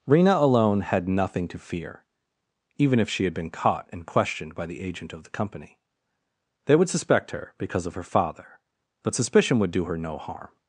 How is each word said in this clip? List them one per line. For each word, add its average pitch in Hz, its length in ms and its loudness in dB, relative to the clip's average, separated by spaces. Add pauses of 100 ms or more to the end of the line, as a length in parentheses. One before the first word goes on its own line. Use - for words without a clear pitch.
Rena 180 280 6
alone 117 460 4
had 92 260 -2
nothing 95 420 0
to - 80 -12
fear, - 460 -10 (760)
even 131 220 4
if 101 100 2
she - 160 -2
had 87 80 -2
been 82 160 -6
caught - 420 0
and 87 140 -12
questioned 87 500 -2
by 85 100 -8
the 85 160 -10
agent 87 320 -10
of 80 100 -16
the - 60 -20
Company. - 480 -8 (880)
They 143 100 6
would 175 140 4
suspect - 440 0
her, - 260 -12
because 92 280 -4
of 85 100 -8
her 92 60 -8
father, 85 580 -4 (420)
but 107 120 -4
suspicion 131 440 2
would 95 140 0
do 90 140 -2
her 85 120 -6
no 80 200 -8
harm. - 320 -14 (200)